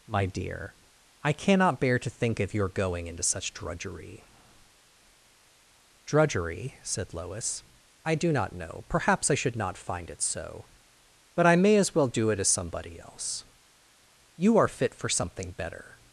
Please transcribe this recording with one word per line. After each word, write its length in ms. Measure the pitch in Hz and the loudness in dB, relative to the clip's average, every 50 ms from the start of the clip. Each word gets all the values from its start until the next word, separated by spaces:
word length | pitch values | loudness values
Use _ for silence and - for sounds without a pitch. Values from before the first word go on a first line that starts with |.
| _ | _
"My 180 | - 107 98 101 | -2 0 0 0
dear, 500 | 92 - 95 90 90 87 87 82 85 - - _ _ _ _ _ _ _ _ - | 0 -2 -4 -6 -6 -8 -10 -10 -12 -14 -20 _ _ _ _ _ _ _ _ -2
I 100 | 147 151 | -2 -2
cannot 460 | - - - 196 190 190 180 139 - | 0 2 2 4 6 4 2 2 2
bear 200 | 151 127 123 120 | 2 2 2 2
to 100 | - 120 | 0 -4
think 300 | - - 123 117 110 - | -4 -2 -2 -2 0 0
of 140 | 101 92 - | -2 -2 0
your 140 | 104 98 | -2 -2
going 400 | 92 - - 98 92 87 87 85 | 0 0 -2 -2 0 -2 -4 -6
into 160 | 85 82 87 - | -8 -6 -2 0
such 320 | - - 98 - - - | 0 0 -2 -4 -8 -10
drudgery!" 720 | - - 85 87 85 - 95 87 85 90 95 95 - - - - - - - - - - _ _ _ _ _ _ _ _ _ _ _ _ _ _ _ _ _ _ _ _ _ _ _ _ _ _ _ _ | -8 -8 -8 -8 -8 -10 -12 -12 -12 -14 -16 -18 -20 -20 -20 -20 -20 -20 -20 -20 -20 -20 _ _ _ _ _ _ _ _ _ _ _ _ _ _ _ _ _ _ _ _ _ _ _ _ _ _ _ _
"Drudgery?" 680 | - - 151 156 147 - 101 85 82 82 90 113 139 - - | 2 4 4 4 4 2 -4 -4 -4 -8 -8 -10 -10 -12 -12
said 320 | - - - 110 90 - - | -8 -6 -6 -6 -6 -6 -8
Lois. 500 | 85 87 90 95 110 - - - - - - - _ _ _ _ _ _ | -10 -10 -8 -10 -8 -6 -6 -8 -8 -12 -18 -20 _ _ _ _ _ _
"I 100 | 160 165 | -2 -2
do 160 | 147 - 170 | 0 2 2
not 220 | 151 127 95 - - | 2 2 0 -2 -4
know, 320 | 90 82 80 - - 101 - | -10 -10 -10 -12 -14 -8 -2
perhaps 400 | 170 165 - - 196 - - - | -2 0 2 2 2 2 2 0
I 60 | 151 | 0
should 200 | - - 135 113 | 2 0 -2 -2
not 220 | 113 101 92 90 | -2 -4 -4 -4
find 320 | - - - 92 87 87 82 | -8 -8 -8 -8 -8 -8 -10
it 120 | 76 - | -8 -6
so. 440 | - - - - 80 82 80 - - - - - _ _ _ _ _ _ _ _ _ _ _ | -4 -4 -4 -6 -8 -10 -12 -14 -16 -18 -20 -20 _ _ _ _ _ _ _ _ _ _ _
But 100 | - 170 | 4 6
I 100 | 170 170 | 6 8
may 200 | 175 185 208 214 | 8 6 6 6
as 160 | 208 180 - - | 6 4 4 2
well 140 | 165 143 | 2 2
do 220 | 127 - 117 110 110 | 2 2 0 2 2
it 80 | 107 98 | 2 2
as 100 | 95 - | 2 0
somebody 500 | - - 90 85 - 85 87 90 82 85 | 0 0 -2 -6 -8 -8 -10 -10 -14 -16
else." 460 | - - - - - - - - - - _ _ _ _ _ _ _ _ _ _ _ _ _ _ _ _ _ | -18 -18 -14 -12 -10 -8 -8 -10 -12 -16 _ _ _ _ _ _ _ _ _ _ _ _ _ _ _ _ _
"You 220 | - 170 220 233 | 2 4 6 6
are 100 | 190 131 | 6 6
fit 280 | - - - 135 - - | 4 2 0 -2 -2 0
for 140 | - - 117 | -4 -4 -2
something 420 | - - 107 85 - - 95 90 | 0 -2 -2 -4 -6 -10 -10 -10
better." 480 | 87 - 87 85 - - - - - - - _ | -8 -8 -8 -8 -8 -12 -16 -20 -20 -20 -20 _